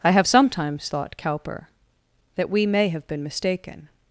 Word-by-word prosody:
I 170 - +6
have 195 0 +5
sometimes 165 - +3
thought 145 -1 -6
cowper, 150 -1 -6 0.7
that 185 - -3
we 210 +1 +2
may 205 0 +3
have 160 -3 -7
been 150 -1 -6
mistaken." 180 0 -5
170 Hz, 160 wpm, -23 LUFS, 150-200 Hz, 0.7 s, I